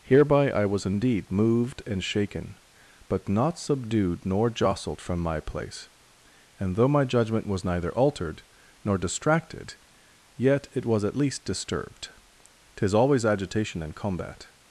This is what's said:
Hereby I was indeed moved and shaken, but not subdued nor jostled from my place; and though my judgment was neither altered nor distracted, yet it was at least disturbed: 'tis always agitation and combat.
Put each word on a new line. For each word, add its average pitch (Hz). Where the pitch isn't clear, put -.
Hereby 143
I 104
was 101
indeed 101
moved 117
and 95
shaken, 95
but -
not 120
subdued 110
nor 101
jostled 98
from 87
my 82
place; -
and 92
though 117
my 143
judgment 113
was 95
neither 87
altered 110
nor 101
distracted, -
yet 135
it 120
was 113
at 104
least 135
disturbed: -
'tis 98
always 123
agitation 104
and 78
combat. -